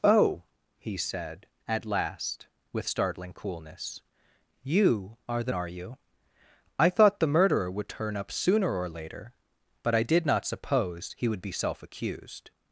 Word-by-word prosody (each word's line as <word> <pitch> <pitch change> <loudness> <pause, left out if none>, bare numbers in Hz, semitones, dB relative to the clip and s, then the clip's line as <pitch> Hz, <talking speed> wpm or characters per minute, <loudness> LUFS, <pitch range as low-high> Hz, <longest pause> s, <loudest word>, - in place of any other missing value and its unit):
'Oh,' 210 - +6 0.4
he - - -6
said, - - -4 0.2
at - - -1
last, - - -2 0.3
with - - -3
startling 90 0 -1
coolness, 85 -6 -8 0.6
'you 120 - +3
are 120 0 0
the 125 - -1
are 90 -1 -2
you? 90 +8 -10 0.8
I 165 - +8
thought 205 +1 +7
the 160 - +4
murderer 155 - +4
would 105 +3 -5
turn 110 -1 -4
up 100 0 -5
sooner 190 -1 +3
or 90 -1 -2
later, 85 +8 -11 0.5
but 115 - +1
I 115 0 +5
did 165 +6 +3
not 145 - +2
suppose 90 -11 -2
he 120 - 0
would 105 -5 -2
be 100 - -6
self - - -2
accused. - - -8
110 Hz, 155 wpm, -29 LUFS, -, 0.8 s, I